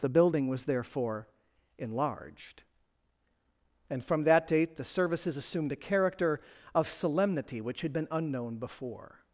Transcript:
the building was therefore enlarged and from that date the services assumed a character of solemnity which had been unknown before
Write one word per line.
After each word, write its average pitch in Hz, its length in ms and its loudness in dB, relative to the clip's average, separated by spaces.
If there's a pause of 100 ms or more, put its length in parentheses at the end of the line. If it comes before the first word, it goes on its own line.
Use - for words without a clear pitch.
the 139 80 0
building 156 380 6
was 131 180 -4
therefore 120 600 -2 (500)
enlarged - 840 -6 (1300)
and 131 140 -4
from 156 200 0
that 160 260 6
date 160 280 2
the 135 80 -8
services 170 540 -2
assumed 151 340 -4
a 139 40 -4
character 180 640 0 (340)
of 160 160 2
solemnity 156 720 -2
which 120 200 -6
had 151 120 -4
been 156 180 -2
unknown 131 460 -4
before 117 640 -10 (140)